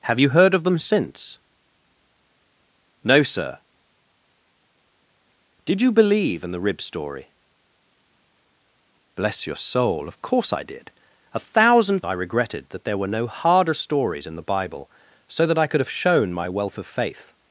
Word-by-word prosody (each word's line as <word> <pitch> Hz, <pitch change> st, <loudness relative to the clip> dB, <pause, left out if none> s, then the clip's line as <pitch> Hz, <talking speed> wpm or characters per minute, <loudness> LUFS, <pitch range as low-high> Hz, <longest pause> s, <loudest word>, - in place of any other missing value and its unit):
Have 115 Hz, +1 st, -1 dB
you 140 Hz, +1 st, +6 dB
heard 180 Hz, +6 st, +6 dB
of 185 Hz, -3 st, +2 dB
them 180 Hz, -1 st, +2 dB
since? 210 Hz, +6 st, 0 dB, 1.7 s
No -, -, +7 dB
sir. -, -, -4 dB, 2.1 s
Did 195 Hz, -, -1 dB
you 255 Hz, 0 st, +5 dB
believe 210 Hz, -, +3 dB
in 90 Hz, -, -8 dB
the 90 Hz, -, -7 dB
rib 100 Hz, +1 st, -3 dB
story? 70 Hz, -1 st, -9 dB, 1.9 s
Bless -, -, -2 dB
your -, -, -7 dB
soul, 125 Hz, -1 st, -1 dB
of -, -, -17 dB
course 250 Hz, -2 st, -1 dB
I -, -, -3 dB
did. 435 Hz, +5 st, -16 dB, 0.4 s
A -, -, -3 dB
thousand 220 Hz, -4 st, +4 dB
I -, -, -3 dB
regretted 95 Hz, +6 st, -4 dB
that -, -, -13 dB
there 105 Hz, -, -3 dB
were 100 Hz, 0 st, -4 dB
no 110 Hz, +3 st, -3 dB
harder 165 Hz, +8 st, +2 dB
stories 140 Hz, -, -3 dB
in 80 Hz, -, -12 dB
the 85 Hz, -, -11 dB
bible, 95 Hz, +2 st, -5 dB, 0.4 s
so 165 Hz, -, 0 dB
that 165 Hz, -1 st, 0 dB
I 160 Hz, -, +4 dB
could 150 Hz, 0 st, -1 dB
have 135 Hz, -, -2 dB
shown 170 Hz, -, +1 dB
my 90 Hz, 0 st, -5 dB
wealth 100 Hz, +2 st, -5 dB
of -, -, -9 dB
faith. -, -, -7 dB
140 Hz, 155 wpm, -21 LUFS, -, 2.1 s, No